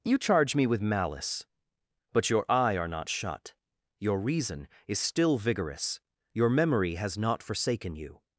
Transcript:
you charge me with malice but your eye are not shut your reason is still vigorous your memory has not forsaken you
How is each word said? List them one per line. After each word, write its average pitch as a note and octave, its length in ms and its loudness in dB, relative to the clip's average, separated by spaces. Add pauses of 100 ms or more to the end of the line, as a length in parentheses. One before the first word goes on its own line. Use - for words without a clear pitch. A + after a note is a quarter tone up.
you A#3+ 140 2
charge D#3+ 380 4
me C#3 120 4
with A2+ 140 2
malice F#2 640 -2 (680)
but A#2 160 2
your A2 180 2
eye A#2 300 2
are E2+ 100 -2
not D#2+ 220 -8
shut - 440 -8 (460)
your G2+ 180 0
reason G#2 500 -4 (200)
is G2+ 100 -2
still E3 380 2
vigorous G2+ 640 -4 (320)
your A2+ 160 2
memory B2 460 2
has F#2 240 -4
not A2+ 240 -2
forsaken G2+ 540 -4
you D2 260 -14 (160)